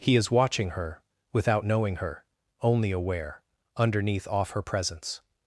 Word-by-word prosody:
He 130 Hz, -, +5 dB
is 110 Hz, -3 st, +4 dB
watching 120 Hz, -6 st, +4 dB
her, 80 Hz, -4 st, -7 dB, 0.3 s
without 105 Hz, 0 st, +3 dB
knowing 105 Hz, -3 st, +1 dB
her, -, -, -6 dB, 0.4 s
only 115 Hz, -4 st, +3 dB
aware 90 Hz, -4 st, -4 dB, 0.3 s
underneath 105 Hz, -4 st, +1 dB
off 100 Hz, -3 st, 0 dB
her 105 Hz, -, -3 dB
presence. 90 Hz, -5 st, -3 dB
105 Hz, 145 wpm, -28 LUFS, 90-110 Hz, 0.4 s, He